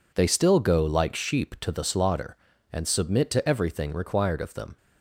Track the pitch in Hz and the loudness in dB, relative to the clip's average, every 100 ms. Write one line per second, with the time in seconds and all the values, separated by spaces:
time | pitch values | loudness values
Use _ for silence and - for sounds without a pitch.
0 | _ - 90 - 175 190 101 82 78 80 | _ 0 2 4 4 4 4 4 4 2
1 | 80 - - 117 - - - 82 - 95 | 0 -4 -4 -4 -4 -6 -6 -4 -4 0
2 | 92 80 - - _ _ _ 80 82 - | 0 0 -6 -16 _ _ _ -8 -4 -2
3 | 82 107 156 - - 131 85 - 73 78 | 0 0 2 0 0 0 -2 -2 -6 -6
4 | 90 101 98 78 - - - - _ _ | -2 0 0 -2 -6 -10 -12 -16 _ _